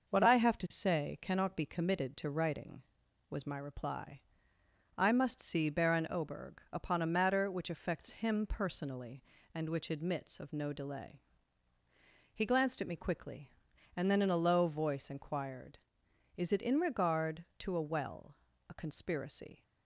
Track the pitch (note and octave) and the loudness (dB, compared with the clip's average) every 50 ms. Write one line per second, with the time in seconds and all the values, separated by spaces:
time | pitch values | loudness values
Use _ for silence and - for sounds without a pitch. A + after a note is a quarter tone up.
0 | _ _ - G3 G3 A3+ B3+ B3 A3 A#3+ G#3+ - - F3 - - - G3 F3 D3+ | _ _ 2 6 8 8 8 8 8 6 4 2 -2 -2 0 2 4 4 4 4
1 | C#3+ D3 C#3+ - - - F#3 F#3+ F#3+ F#3 - - D3+ - - - E3 F3+ F#3+ - | 2 -2 -6 -6 -4 0 2 2 2 0 0 -4 -4 -4 -2 -2 2 2 2 0
2 | C#3 B2+ C3+ - - D3 C#3 D#3 D#3+ D#3+ D3 - - F2 F2+ C3 - _ _ _ | 0 -4 -4 -6 -6 -4 0 0 0 0 0 -4 -8 -12 -16 -16 -18 _ _ _
3 | _ _ _ _ _ _ D3 D3 - C#3+ C#3+ C#3 C#3+ D3 - - - C#3+ C#3 B2+ | _ _ _ _ _ _ -8 -6 -4 -4 -6 -6 -8 -8 -8 -6 -4 -4 -4 -4
4 | G2+ - - C3+ _ _ _ _ _ _ _ _ _ _ _ _ _ _ _ - | -8 -10 -14 -18 _ _ _ _ _ _ _ _ _ _ _ _ _ _ _ 2
5 | F#3+ G#3 A#3+ B3 C4 A#3 - - - - - E3 D#3 D3+ D3 E3+ E3+ E3 E3 E3 | 4 4 4 4 2 0 0 -2 -4 0 0 2 2 2 2 2 4 4 4 2
6 | E3 - - F3+ D3+ D3 D3 - B2+ C3 - - - _ - - - - F3+ E3+ | 2 0 -2 -2 -2 -4 -6 -10 -10 -12 -14 -18 -18 _ -8 -8 -2 -2 0 0
7 | E3 E3 E3+ F3+ F#3 F#3+ G3 G3 G3 G3+ F3+ F#3 - - E3+ - - - E3 - | 2 2 4 4 4 4 4 2 0 0 -2 -4 -4 -4 -6 -4 -2 -4 -4 -4
8 | - - - - - A3+ A3 G#3 G#3+ - - - G#3 F3 - - D#3+ C#3 C3 B2+ | -4 -12 -8 -4 -2 0 0 0 0 -2 -2 -2 -2 -2 -2 -4 -6 -6 -6 -8
9 | B2 A2+ B2+ C#3 _ _ - - _ _ _ E3 D#3+ D#3 E3 E3 - - E3 D3 | -10 -12 -14 -16 _ _ -20 -20 _ _ _ -4 -2 -2 -2 -2 -2 -2 -4 -2
10 | D#3+ F3+ F3+ - - - - - D3 C#3+ - D3 D3 D3 C#3+ C#3+ C#3 C#3 C#3 C3 | -2 -2 -2 -4 -4 -8 -10 -8 -8 -6 -4 -4 -2 -2 -4 -4 -6 -6 -6 -8
11 | F#2+ - - - _ _ _ _ _ _ _ _ _ _ _ _ _ _ _ _ | -8 -12 -14 -20 _ _ _ _ _ _ _ _ _ _ _ _ _ _ _ _
12 | _ - _ _ _ _ _ - A3 G3+ B3 C4 C4 B3+ - - - - F3 - | _ -20 _ _ _ _ _ -4 0 2 2 2 2 0 -2 -4 -4 -6 -6 -6
13 | - - E3+ - - - A#2+ - C#3+ - _ _ _ _ _ _ - _ - F3+ | -2 -4 -4 -4 -6 -12 -12 -12 -14 -18 _ _ _ _ _ _ -20 _ -4 -2
14 | F3 F#3+ G3+ G3+ G3+ F#3+ F3+ E3+ E3+ F3 F3 F3 F3 E3 D3 D3+ D#3 D3+ C#3 C#3 | 2 2 4 4 4 4 2 4 4 4 6 4 4 2 0 -2 0 0 0 -2
15 | - - C#3 C#3 - - D3+ C#3+ C#3 C3+ C3 B2+ C3 - - - _ _ _ _ | -6 -8 -10 -12 -8 -6 -4 -4 -4 -6 -10 -12 -14 -16 -20 -20 _ _ _ _
16 | _ _ _ _ _ _ _ - F3 E3+ G#3 F#3+ - - C4 D4+ F4+ E4+ A#3 - | _ _ _ _ _ _ _ -4 0 0 0 0 2 2 2 2 2 2 0 2
17 | F#3 E3+ D#3+ D#3+ D#3+ D#3+ D#3 E3 E3+ _ _ _ - G3+ F3+ E3+ D#3 D3 D#3+ D3+ | 2 2 2 2 0 -2 -4 -6 -14 _ _ _ -6 -2 -2 -2 -2 -2 -2 -2
18 | C3 G#2+ D#2+ - - - - _ _ _ _ _ _ - - - - D#3 - - | -2 -4 -8 -10 -14 -18 -20 _ _ _ _ _ _ -18 -14 -8 -6 -4 -4 -4
19 | - - E3+ C#3+ - D3 - - - - - _ _ _ _ _ _ | -2 -2 -4 -4 -4 -4 -6 -8 -8 -10 -16 _ _ _ _ _ _